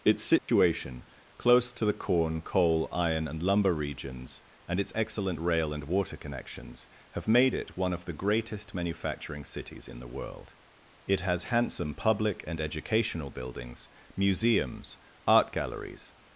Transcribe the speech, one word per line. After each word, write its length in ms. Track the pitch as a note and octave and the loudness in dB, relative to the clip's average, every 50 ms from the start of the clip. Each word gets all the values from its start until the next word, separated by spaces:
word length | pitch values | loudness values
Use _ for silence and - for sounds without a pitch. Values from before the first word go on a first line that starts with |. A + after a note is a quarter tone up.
| _ | _
Its 200 | A#2+ G#2+ - - | 4 4 6 6
situation, 800 | - E3+ D3+ - - A#2+ G2+ F#2 F2 D#2+ - - C#2 B1+ B1 - - - - - - - | 4 4 4 4 4 4 6 6 4 4 0 -6 -8 -10 -10 -12 -16 -20 -20 -20 -20 -20
close 340 | - - A#2+ B2 B2 A#2+ - | 0 4 6 6 6 6 2
to 140 | - - A2+ | -2 0 0
the 80 | G#2 G#2 | 0 0
corn, 480 | - - - F#2 E2+ D#2+ D#2+ D#2+ D#2+ | 0 0 2 2 2 4 2 0 -4
coal, 480 | - - - G2 F2+ E2+ E2 D#2+ D#2 - | -6 0 2 4 4 6 4 2 0 0
iron, 360 | - F2 E2+ E2 D#2+ D#2+ D#2+ | -2 0 0 2 0 0 -2
and 160 | C2+ D#2 D#2 E2+ | -2 -4 -2 0
lumber 300 | F#2+ G2 G#2 G2 F#2+ E2+ | 2 2 4 4 2 2
regions, 680 | D#2 D2 D2 C#2+ - - C2+ C2 B1+ B1+ - - - - - - - - | 2 -2 -4 -4 -6 -8 -8 -8 -8 -8 -8 -10 -10 -14 -18 -20 -20 -6
and 120 | - F2+ F#2 | -4 -2 -2
its 120 | G2 - - | -2 -2 -2
excellent 440 | A2 A2+ - - - G2 F#2+ F2 | -4 -2 0 -2 -2 0 -2 -2
rail 360 | D#2 E2+ F2 E2+ E2 D#2+ D2+ | 0 0 2 2 2 2 0
and 120 | D2+ D2+ C#2+ | -2 -4 -2
water 300 | D2 F2 G2 F#2+ - - | 0 0 0 0 0 -6
connections 720 | D2 - D2 C#2+ C2 - - - - B1+ B1 B1 - - - - - - - | -8 -8 -8 -8 -8 -10 -10 -12 -12 -12 -12 -12 -12 -14 -16 -20 -20 -20 -8
have 140 | - - - | -8 -4 0
made 280 | G#2+ A2+ B2 C3 C3 F#2+ | 4 4 6 4 4 2
it 240 | D2+ A1 - - | 0 -4 -6 -4
one 160 | F2+ F#2 F#2 F2+ | -2 0 0 0
of 120 | E2 - | -2 -4
the 80 | - E2 | -8 -8
greatest 640 | D2+ F#2 G2+ G#2+ A#2 A2 - A2 G2 - - - | -2 0 2 2 2 0 -4 -8 -10 -10 -8 -6
manufacturing 680 | F2+ F2 E2+ E2 - - D#2 D2+ D2+ - - D2+ D2 C#2+ | -4 -2 -4 -4 -4 -4 -4 -4 -4 -8 -8 -8 -8 -6
cities 420 | - - D2 B1+ - - A1+ A#1 | -6 -6 -6 -6 -8 -10 -12 -12
in 120 | A1+ A#1 A#1+ | -12 -10 -10
the 80 | B1 | -10
world. 480 | A#1 B1 C2+ B1 G#1+ G1+ G1+ G1+ - - - - - - - - - - - - | -8 -8 -6 -8 -8 -8 -12 -14 -18 -20 -20 -20 -20 -20 -20 -20 -20 -20 -14 0
It 140 | - G2 F2 | 0 0 2
has 240 | F2+ F#2+ F2 E2+ - | 2 0 0 0 0
handsome 500 | - A#2+ A#2+ A#2+ - - - E2+ D2+ D2 | 0 2 2 2 2 0 -2 -2 -4 -4
public 480 | - - A2+ G#2+ G2+ G#2+ G#2+ G2 - - | 0 2 2 2 4 2 0 0 -2 -6
and 120 | - E2 D2+ | -6 -4 -2
educational 720 | D#2 D#2 - D#2 - - G#2+ A2+ A2+ - - E2 D2 C#2 | -2 -4 -4 -6 -2 0 2 2 2 0 -4 -4 -6 -6
buildings, 580 | - C2 B1+ B1+ A#1+ B1 B1 B1 A#1+ - - - - - - - - | -6 -6 -8 -6 -6 -8 -8 -8 -10 -12 -14 -16 -16 -20 -20 -10 -2
museums, 800 | - G2 G2 F#2+ E2+ A2+ A#2 A2+ F#2 C#2+ B1+ A1+ G#2 G#2 - - - - - - - - | 2 2 2 4 4 2 4 4 2 2 -2 -6 -8 -8 -10 -10 -12 -16 -20 -20 -4 2
art 240 | A2 A2 A2 - - | 4 6 6 4 4
galleries 640 | - E2+ C#2+ B1+ A1+ G#1+ G#1 G1+ G1+ G1+ - - - - - - - | -2 -4 -4 -2 -4 -8 -8 -10 -10 -12 -14 -16 -16 -20 -20 -20 -20